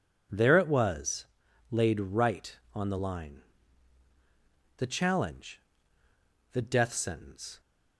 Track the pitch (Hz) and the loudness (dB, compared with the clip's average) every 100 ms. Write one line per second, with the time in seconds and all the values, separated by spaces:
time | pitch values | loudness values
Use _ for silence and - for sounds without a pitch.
0 | _ _ _ 101 120 175 160 139 107 80 | _ _ _ 2 6 6 4 2 2 -2
1 | - - - _ _ _ _ 113 113 104 | -6 -8 -12 _ _ _ _ 2 2 2
2 | 95 104 117 85 - - _ 107 101 95 | 0 2 0 0 -12 -18 _ -4 -2 -2
3 | 95 90 76 67 _ _ _ _ _ _ | -4 -6 -10 -16 _ _ _ _ _ _
4 | _ _ _ _ _ _ _ _ 127 - | _ _ _ _ _ _ _ _ -6 -2
5 | 180 185 95 65 - - _ _ _ _ | 0 2 -2 -6 -18 -20 _ _ _ _
6 | _ _ _ _ _ 123 117 123 117 - | _ _ _ _ _ -6 0 2 2 -2
7 | - 73 69 - - - _ _ _ | -8 -8 -14 -16 -18 -18 _ _ _